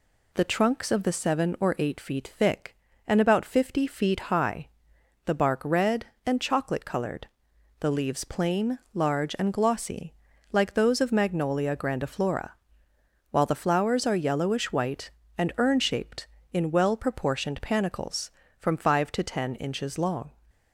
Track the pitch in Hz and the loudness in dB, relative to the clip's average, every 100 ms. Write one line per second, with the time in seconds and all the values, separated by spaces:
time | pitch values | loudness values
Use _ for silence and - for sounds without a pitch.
0 | _ _ _ - - - 226 269 - 220 | _ _ _ -2 0 2 2 2 0 0
1 | 190 - 170 156 170 - 190 - 147 - | 0 0 0 2 0 0 -2 0 -2 -4
2 | - 135 - - 208 - - _ _ _ | -6 -8 -8 0 0 0 -10 _ _ _
3 | - 214 220 208 - 254 262 - 269 - | 2 4 6 4 4 0 2 -2 -2 0
4 | 196 190 - 175 127 - - _ _ _ | 0 0 0 0 0 -4 -14 _ _ _
5 | _ _ - 151 139 131 147 170 202 233 | _ _ -4 2 2 2 0 2 2 0
6 | - _ - 254 - 262 - - - 131 | -6 _ -2 -2 0 -2 0 -6 -4 -6
7 | 120 - - _ _ _ _ _ 151 143 | -4 -10 -14 _ _ _ _ _ -2 0
8 | 135 135 - - 175 180 220 254 _ 175 | -2 -4 -8 -2 0 0 -2 -4 _ -2
9 | 151 143 147 - 196 196 220 226 - - | 0 0 -2 -2 -2 2 0 0 -6 -10
10 | 165 _ _ _ _ 208 196 - 220 247 | -12 _ _ _ _ 0 2 2 2 2
11 | 254 214 202 175 143 139 143 143 139 131 | 2 2 2 0 0 0 0 -2 -2 -2
12 | 135 - 190 165 - - _ _ _ _ | -4 -2 0 0 -6 -16 _ _ _ _
13 | _ _ _ 147 147 147 175 175 208 247 | _ _ _ 0 2 0 2 2 2 0
14 | 247 196 147 143 180 233 - 147 127 143 | 0 0 0 0 0 -2 -2 -2 -2 -4
15 | - _ _ - 170 - 247 269 - 120 | -12 _ _ -2 -2 2 2 2 0 -2
16 | - - - - _ 180 160 170 190 220 | -6 -16 -18 -20 _ -2 2 4 2 2
17 | 254 - 143 135 147 139 - 214 190 - | -4 -2 -2 -2 -4 -6 -2 0 0 -4
18 | - - - _ _ _ - 160 156 147 | -8 -8 -10 _ _ _ -2 0 2 2
19 | 147 - 175 151 127 - 139 135 139 151 | 0 -4 -4 -4 -4 -4 -6 -6 -6 -2
20 | 180 170 143 _ _ _ _ | -2 -2 -8 _ _ _ _